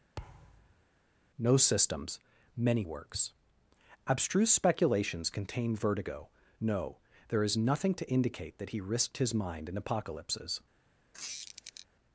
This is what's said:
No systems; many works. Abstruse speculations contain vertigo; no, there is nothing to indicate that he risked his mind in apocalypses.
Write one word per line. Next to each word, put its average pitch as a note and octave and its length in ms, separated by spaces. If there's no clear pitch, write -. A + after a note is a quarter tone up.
No B2 180
systems; - 640
many A#2 300
works. - 500
Abstruse F#3+ 440
speculations G#2+ 800
contain A2+ 460
vertigo; G2 520
no, G2 420
there G#2+ 160
is G#2 140
nothing C#3+ 380
to - 140
indicate A#2+ 500
that F#2+ 100
he A2 120
risked G2+ 360
his A#2 180
mind E2+ 340
in F#2 80
apocalypses. - 840